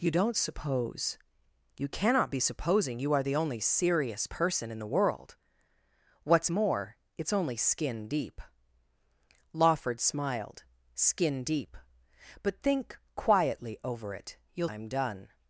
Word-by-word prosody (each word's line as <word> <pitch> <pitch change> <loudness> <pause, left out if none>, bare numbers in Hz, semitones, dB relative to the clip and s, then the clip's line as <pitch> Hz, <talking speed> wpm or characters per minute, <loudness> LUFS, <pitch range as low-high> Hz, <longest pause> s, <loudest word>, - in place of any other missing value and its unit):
You 170 - +2
don't 190 +8 +2
suppose, 130 - -1 0.6
you 140 - -3
cannot 235 - +2
be 135 - -2
supposing 170 - +1
you 145 +4 -1
are 140 - +4
the 135 +1 -2
only 150 -6 -1
serious 140 - +2
person 170 -10 -1
in 110 - -8
the 110 - -7
world? - - 0 0.9
What's 165 +2 +5
more, 170 - 0 0.2
it's 160 +5 -2
only 160 - 0
skin 115 -6 +1
deep.' 150 +3 -4 1.1
Lawford 160 -7 +3
smiled. 135 -8 -1 0.3
'Skin 140 - +3
deep. 150 -3 -3 0.7
But 200 -1 -3
think 280 -2 0 0.2
quietly 115 -3 +2
over 115 -5 -6
it; 95 - -12 0.2
you'll 170 -1 -2
I'm 110 -7 -7
done. 125 -7 -3
140 Hz, 130 wpm, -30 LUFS, 115-170 Hz, 1.1 s, What's